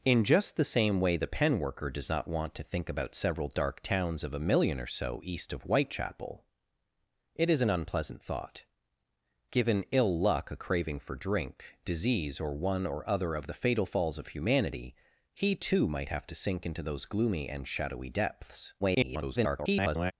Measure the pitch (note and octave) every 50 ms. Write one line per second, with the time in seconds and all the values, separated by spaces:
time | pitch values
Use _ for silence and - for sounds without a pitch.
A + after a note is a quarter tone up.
0 | _ C3+ B2+ A#2 G#2+ G#2 C#3+ G3 G3+ - - - - - - B2+ A2 G#2+ G2 F#2
1 | F2+ F2+ F2 D#2 D#2 - - - D3 D#3 C#3 F2+ D2 C#2 - - D#2 C#2+ C2 C#2+
2 | C#2 - E2 D2 - D#2+ E2 D#2+ D#2+ D#2 _ - D2+ - - F2+ E2 - D2 C#2+
3 | C2+ - - - - F#2 D#2+ E2 D2+ C#2+ - - D2 C#2 - - - - G2 F#2+
4 | F2+ E2+ E2 D2+ - C#2+ C2+ C#2+ D2+ F2 A#2+ F3 F3 G2 C#2+ C2 B1 - - -
5 | - B1+ A#1+ A#1 - F2+ F2 E2 - - - C2+ - - G#2 C#3 C#3+ - - -
6 | - - - - - - - - _ _ _ _ _ _ _ _ _ _ _ _
7 | _ _ _ _ _ _ _ - E3 E3 E3 B2+ B2+ A2 F#2 E2+ D#2+ - - E2
8 | D#2 - B1 - - - D2+ A#1+ - - _ - - _ _ _ _ _ _ _
9 | _ _ _ _ _ _ _ _ _ _ - B2+ A2 A#2 G#2 G2 - _ - C3
10 | A#2+ G2+ F2 E2 F2+ G#2 E2 C#2+ - - D2+ - - - F#2+ F2 E2 D#2 D2 C#2+
11 | - - C#2 C2 - F#2 G#2 F#2 C#2+ B1+ - - - - - _ _ - E2+ D#2+
12 | E2+ B2 B2 F#2+ D#2 C#2+ C2+ - D#2 D2+ C#2+ D2 E2 F#2+ F#2+ F#2 F#2+ D#2+ C#2+ D#2
13 | - - G#2 F#2 F#2 E2+ D#2+ D2+ D2 - D#2+ - - B2 A#2+ A2 F#2+ - - G2
14 | F2 E2 D2+ D2+ C#2 - - C#2+ D2+ G#2+ C3 C#3 G#2 D#2 - B1 B1 B1 - _
15 | _ _ _ _ _ _ _ - G3 G3+ G3 - - - F#3+ G3 C3 D#2+ D2+ C#2
16 | C#2+ - E2+ D2 - - - - - G2+ F#2 F2 - F2 D#2 - D2+ D2+ D2 C#2
17 | - - - G2+ A#2 A#2 G2 D#2 C#2 - C#2+ C#2+ C2+ - - - D#2+ C2+ C2+ B1
18 | C2 B1+ - G3 G#3+ - - _ - - - - - - - _ F#3+ F#3+ F#3 -
19 | B2 B2+ B2+ - - C2+ B2 B2 A2 D2 C#2+ - - - G3+ G2 G2 E2 D2+ E2
20 | F2 F#2 -